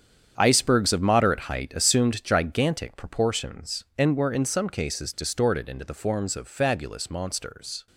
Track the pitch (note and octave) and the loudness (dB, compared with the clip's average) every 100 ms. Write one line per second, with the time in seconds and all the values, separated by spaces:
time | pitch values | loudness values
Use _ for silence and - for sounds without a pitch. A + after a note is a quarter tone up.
0 | _ _ _ - A2+ C3 - A#2+ G2+ F2+ | _ _ _ 2 4 4 4 2 2 2
1 | G2 A2+ G#2+ E2 - C2 C2+ - - B2+ | 4 4 4 0 -4 -6 -6 0 2 4
2 | A#2+ G#2+ - F#2 E2 F#2 D3 D#3+ B1 - | 2 0 2 2 2 0 0 -2 -8 -10
3 | - - A2+ - - - D#2+ - - - | -8 0 0 0 -8 -12 -8 -10 -8 0
4 | D3 C#3 C#3 B2+ C3 F#3 G3+ - D2+ - | 2 2 0 0 0 0 -2 -2 -4 -4
5 | D2 - - - A#2+ E2 A#1+ C2 C#2 D2 | -6 -6 -4 2 2 2 -4 -10 -10 -4
6 | G#2+ G#2 G2 - - - C3+ G#2 C#2 G#1 | -2 0 -2 -6 -10 -2 0 0 -6 -10
7 | - F2 F#2 - - - - - _ | -8 -6 -6 -6 -10 -14 -12 -12 _